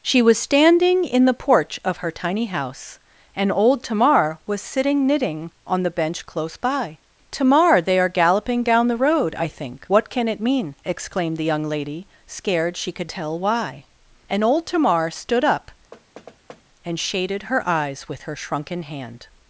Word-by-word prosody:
She 255 -2 +4
was 230 -1 +6
standing 345 +7 +5
in 255 -4 +3
the 255 - +5
porch 240 - +1
of 185 -1 -1
her 175 -2 -5
tiny 185 +7 -4
house, 140 - -7 0.4
and 195 0 0
old 235 +6 +3
Tamar 220 - +3
was 205 -1 -3
sitting 275 +5 0
knitting 170 - -1 0.2
on 185 0 -1
the 180 - -1
bench 165 0 -4
close 160 -1 -7
by. 250 - -3 0.3
'Tamar, 295 - +5
they 185 +2 +1
are 185 0 +3
galloping 195 +8 +2
down 235 0 +3
the 240 -1 0
road, 275 - +1
I 165 - -2
think 135 -4 -12
what 210 +4 +2
can 245 -3 -2
it 215 -2 -4
mean?' 240 - -1
exclaimed 175 -2 -4
the 160 0 -2
young 155 0 -1
lady, 150 +3 -6 0.2
scared 175 -3 -3
she 180 - -5
could 175 -3 -8
tell 160 -1 -6
why; 205 - -3 0.4
and 200 +2 -1
old 285 +9 +2
Tamar 170 - +2
stood 235 +9 -2
up, 295 - 0 1.1
and 170 -1 -5
shaded 195 +5 -3
her 260 - +2
eyes 145 -5 -2
with 145 -4 -11
her 155 -2 -9
shrunken 170 +6 -7
hand. 130 -6 -13
190 Hz, 170 wpm, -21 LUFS, 160-250 Hz, 1.1 s, was